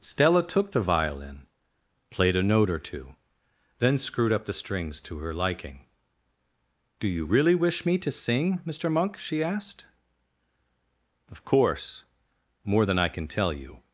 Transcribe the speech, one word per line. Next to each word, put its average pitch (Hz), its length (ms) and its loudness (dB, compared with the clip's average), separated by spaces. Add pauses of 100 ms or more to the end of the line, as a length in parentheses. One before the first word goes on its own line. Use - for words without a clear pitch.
Stella 170 380 4
took 196 300 0
the 123 100 2
violin, 73 640 0 (640)
played 92 260 2
a 92 60 4
note 104 300 4
or 80 80 -2
two, 67 340 -12 (640)
then 131 220 2
screwed 117 320 0
up 110 160 0
the 98 60 -4
strings 87 460 -6
to 80 200 -10
her 80 120 -6
liking. 82 540 -4 (1120)
"Do 107 80 -2
you 85 160 -2
really 135 300 4
wish 170 320 0
me 180 140 2
to 156 120 -4
sing, 160 540 -2
Mister 160 240 -4
Monk?" 175 300 -2
she 156 240 -4
asked. 196 420 -6 (1400)
"Of - 160 -18
course; - 580 2 (600)
more 104 240 2
than 92 120 2
I 87 120 2
can 82 180 -6
tell 92 240 0
you." 69 300 -12 (120)